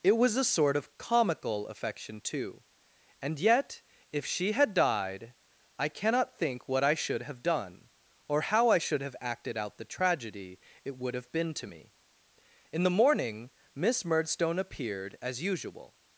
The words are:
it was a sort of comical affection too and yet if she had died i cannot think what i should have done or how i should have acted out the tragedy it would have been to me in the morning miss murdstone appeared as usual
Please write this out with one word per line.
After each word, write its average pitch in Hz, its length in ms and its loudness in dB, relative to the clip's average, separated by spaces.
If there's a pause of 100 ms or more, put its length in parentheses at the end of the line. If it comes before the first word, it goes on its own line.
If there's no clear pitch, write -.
it 208 140 6
was 226 180 4
a 262 80 2
sort 147 340 2
of - 200 -6
comical 151 680 0
affection 107 540 -8
too 110 420 -6 (580)
and 147 180 -4
yet 226 440 2 (280)
if 147 140 -4
she 196 280 -2
had 233 200 2
died 113 600 0 (420)
i 147 120 -2
cannot 233 460 0
think 131 320 -2
what 131 160 2
i 147 120 4
should 123 280 -2
have 123 200 -10
done 123 460 -2 (380)
or 147 140 2
how 233 280 4
i 196 100 6
should 147 220 0
have 139 200 -8
acted 120 360 -6
out 107 200 -6
the 117 80 -10
tragedy 110 760 -2 (240)
it 135 140 -8
would 123 160 -4
have 123 180 -8
been 165 220 -2
to - 140 -8
me 85 300 -16 (760)
in 170 120 2
the 180 120 4
morning 131 540 2 (240)
miss 185 300 0
murdstone 165 560 0
appeared 101 600 -6
as 127 220 -6
usual 107 540 -6 (200)